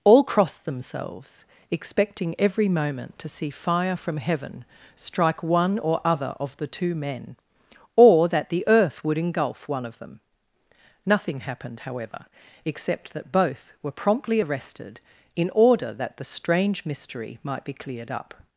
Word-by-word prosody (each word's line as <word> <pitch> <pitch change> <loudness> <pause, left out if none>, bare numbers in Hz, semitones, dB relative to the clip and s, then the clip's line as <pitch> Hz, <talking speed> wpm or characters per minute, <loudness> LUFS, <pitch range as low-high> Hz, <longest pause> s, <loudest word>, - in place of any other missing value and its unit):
All 230 +7 +10
crossed 205 - +1
themselves, 130 -5 -9 0.2
expecting 200 -4 -1
every 205 +1 +3
moment 150 -8 -2
to 155 - -6
see 150 0 -5
fire 175 +5 0
from 170 -2 -5
heaven 150 -5 -4 0.3
strike 160 -2 0
one 175 +4 +2
or 160 -6 0
other 165 -5 0
of 140 -2 -7
the 150 - -4
two 175 +3 -3
men, 140 -4 -7 0.6
or 220 -9 +10
that 160 -4 -1
the 175 0 -2
earth 215 - +5
would 155 0 +1
engulf 165 -5 -3
one 130 -4 -3
of 115 0 -12
them. - - -16 0.9
Nothing 180 -8 +1
happened, 120 -3 -10
however, 125 -3 -9 0.4
except - - -4
that - - -11
both 185 -6 +1
were 145 - -6
promptly 220 - +1
arrested, 145 -10 -4 0.4
in 170 +2 0
order 230 +1 +6
that - - -7
the - - -9
strange 190 +2 0
mystery 125 -6 -8
might 135 -2 -7
be 140 - -7
cleared 125 -4 -10
up. - - -8
165 Hz, 150 wpm, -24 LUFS, 140-190 Hz, 0.9 s, All